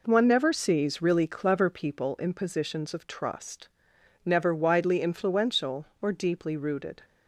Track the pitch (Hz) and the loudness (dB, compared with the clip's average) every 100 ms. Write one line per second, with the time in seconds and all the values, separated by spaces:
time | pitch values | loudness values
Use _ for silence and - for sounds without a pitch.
0 | - 226 240 247 311 320 - 160 143 - | 4 4 6 4 2 0 0 2 0 0
1 | 170 170 160 - 190 185 185 - 151 - | 2 2 0 0 0 2 2 0 -6 -4
2 | 131 - 175 180 185 160 147 160 151 165 | -6 -2 -4 -4 -4 -2 -4 -4 -6 -8
3 | - - 131 - - - - _ _ _ | -10 -6 -6 -6 -14 -18 -20 _ _ _
4 | _ _ 175 175 175 160 160 175 175 180 | _ _ 0 2 2 0 2 2 2 0
5 | 165 175 196 190 233 - 135 135 156 _ | 0 -2 -2 0 0 -2 -4 -8 -10 _
6 | 208 190 180 170 160 156 147 143 160 - | -6 -2 -4 -2 -4 -4 -4 -4 -6 -14
7 | - _ | -20 _